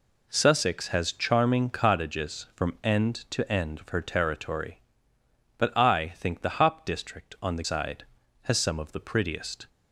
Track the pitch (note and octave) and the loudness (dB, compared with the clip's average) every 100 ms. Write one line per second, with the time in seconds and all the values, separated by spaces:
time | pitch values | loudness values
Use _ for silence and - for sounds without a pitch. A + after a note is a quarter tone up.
0 | _ _ _ - C#3+ D3+ F#2 E2+ - F2+ | _ _ _ 2 4 4 0 -2 -2 0
1 | E2+ - - A#2+ A#2+ B2 B2 - A2+ F2+ | -2 -4 2 4 4 2 0 2 4 4
2 | D#2+ D#2 D2+ - - - F2 - A2 G#2+ | 0 -4 -6 -8 -16 -2 -2 0 0 2
3 | A2 A#2 - - - G2+ D#2+ D#2 - F2 | 2 -2 -6 -4 0 0 -2 -8 -6 -6
4 | D#2 F#2 E2 D2+ - D#2 D2+ - _ _ | -2 0 0 -2 -6 -6 -6 -14 _ _
5 | _ _ _ _ _ _ A#2+ A#2 B2 F2 | _ _ _ _ _ _ 0 4 4 4
6 | D#2+ - F#2 E2+ F#2 - D#3+ - - E2 | -2 -4 -4 -2 -6 2 2 2 -6 -6
7 | - - _ - F#2+ E2 E2+ D#2+ C#2+ C#2+ | -6 -16 _ -6 -4 -4 -2 -4 -4 -8
8 | - _ _ _ - A#2+ - D#2+ D#2 F#2+ | -16 _ _ _ -2 0 0 -2 -6 -10
9 | - A2+ F2+ - - - - _ _ | -2 -2 0 -6 -10 -14 -18 _ _